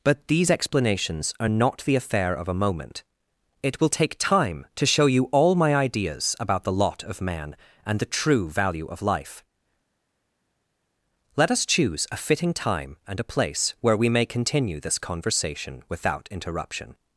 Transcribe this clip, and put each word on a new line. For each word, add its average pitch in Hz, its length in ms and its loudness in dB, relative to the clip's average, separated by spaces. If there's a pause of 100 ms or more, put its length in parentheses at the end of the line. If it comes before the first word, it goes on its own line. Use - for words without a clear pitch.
But 143 240 0
these 165 220 2
explanations 110 920 0
are 117 100 0
not 110 360 2
the 143 120 2
affair 95 400 0
of 85 120 -6
a 90 120 -2
moment, 87 440 -2 (600)
it 135 180 -2
will 160 80 4
take - 300 0
time 101 560 0
to 147 100 0
show 147 220 4
you 127 240 6
all 160 240 6
my 156 200 4
ideas 107 640 -2
about 98 240 -2
the 104 80 0
lot 95 320 0
of - 160 -10
man 80 360 -6 (320)
and 104 120 0
the - 60 0
true 123 420 2
value 82 380 -2
of - 160 -12
life; 98 420 -2 (1900)
let 151 140 4
us 247 160 0
choose 98 440 0
a - 60 -6
fitting 170 380 0
time 76 420 -4 (100)
and 98 140 -6
a - 100 -8
place - 500 -2
where 110 180 4
we 117 100 4
may 120 160 4
continue 117 560 -2
this - 160 -4
conversation 80 920 -4
without 80 440 -4
interruption." 85 640 -8 (220)